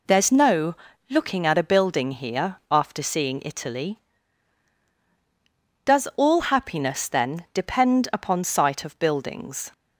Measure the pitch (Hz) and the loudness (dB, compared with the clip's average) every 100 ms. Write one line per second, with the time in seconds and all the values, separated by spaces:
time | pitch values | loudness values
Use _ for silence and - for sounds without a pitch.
0 | - 285 294 269 285 170 160 170 - _ | 2 2 4 4 4 2 -2 -8 -20 _
1 | _ 285 - 185 160 156 165 190 190 165 | _ -4 -2 -2 2 2 4 2 2 -2
2 | 131 127 123 123 180 - _ 151 - - | -4 -6 -6 -4 -4 -8 _ 0 0 -6
3 | 143 165 135 135 127 - 135 120 170 220 | -4 -2 -2 -4 -8 -8 -8 -6 -8 -10
4 | _ _ _ _ _ _ _ _ _ _ | _ _ _ _ _ _ _ _ _ _
5 | _ _ _ _ _ _ _ _ - 277 | _ _ _ _ _ _ _ _ 2 2
6 | - - 294 339 - 269 - 156 135 139 | 2 0 4 4 2 -2 -2 -4 -4 -4
7 | - 139 123 165 - - - - 254 254 | -4 -2 -2 -4 -6 -6 -2 2 4 4
8 | 240 - - 180 180 - 143 139 151 - | 0 -4 -2 -2 0 2 2 0 -12 -2
9 | 160 143 131 - 139 135 - _ _ | 0 0 -4 -12 -12 -12 -12 _ _